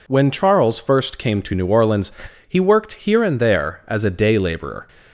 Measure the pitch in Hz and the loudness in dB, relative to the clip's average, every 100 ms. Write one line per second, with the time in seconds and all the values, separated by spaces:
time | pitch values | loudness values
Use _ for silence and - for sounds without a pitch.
0 | - 135 139 - 190 196 113 113 - 135 | 0 2 2 2 2 4 2 0 0 0
1 | - - 123 104 - 92 90 110 110 104 | 0 -6 -4 -4 -4 -4 0 2 2 0
2 | 95 - - - _ 180 185 214 - - | -4 -10 -20 -20 _ -2 2 2 0 -8
3 | - 220 220 127 117 92 73 90 - 107 | -2 0 0 0 2 0 -2 -10 -6 -4
4 | 104 90 107 110 90 82 73 50 - - | -4 0 0 2 0 -6 -8 -12 -16 -20
5 | - | -20